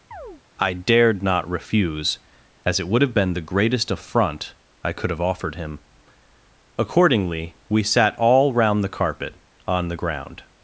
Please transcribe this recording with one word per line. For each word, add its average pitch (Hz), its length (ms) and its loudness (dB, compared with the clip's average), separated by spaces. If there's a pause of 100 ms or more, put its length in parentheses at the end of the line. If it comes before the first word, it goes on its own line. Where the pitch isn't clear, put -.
(580)
I 95 140 -2
dared 110 500 2
not 92 260 0
refuse, 85 680 -2 (460)
as 92 160 0
it 87 80 -4
would 113 140 2
have 131 100 0
been 95 220 2
the 87 80 -4
greatest 107 480 0
affront 92 640 -2 (280)
I 85 120 -2
could - 160 -4
have 82 100 -4
offered 87 360 -2
him. 78 240 -10 (960)
Accordingly, 98 800 2 (120)
we 107 140 2
sat 107 360 2
all 127 340 4
round 107 300 2
the 98 60 -2
carpet, 78 460 -4 (320)
on 90 220 0
the 85 80 -4
ground. 78 500 -8 (180)